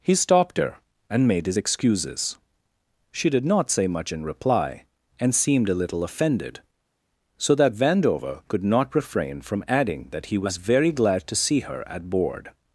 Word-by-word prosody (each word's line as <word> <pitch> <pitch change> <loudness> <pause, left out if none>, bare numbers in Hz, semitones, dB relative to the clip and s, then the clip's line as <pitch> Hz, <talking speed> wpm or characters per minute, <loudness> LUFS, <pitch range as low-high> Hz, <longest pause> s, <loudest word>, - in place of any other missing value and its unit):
He 185 - +3
stopped 180 -1 +4
her - - -1 0.3
and 125 +4 +3
made 85 -7 +1
his 95 +2 0
excuses; 105 -3 0 0.7
she 170 - 0
did 130 -3 +1
not 200 -1 +2
say 95 - +2
much 85 -2 -4
in 80 - -7
reply 75 -1 -2 0.3
and 125 0 +2
seemed 130 -4 +4
a 95 - +1
little 90 -1 -3
offended, 155 - -2 0.8
so 145 - +3
that 140 -5 +4
Vandover 135 - +1
could 95 - -3
not 125 +8 +1
refrain 70 - -2
from - - -5
adding - - 0
that - - -9
he 105 - -2
was 100 -2 -2
very 130 - +3
glad 110 - +1
to - - -5
see - - +3
her - - -9
at 90 0 -11
board. 95 -1 -3
115 Hz, 175 wpm, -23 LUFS, 90-145 Hz, 0.8 s, stopped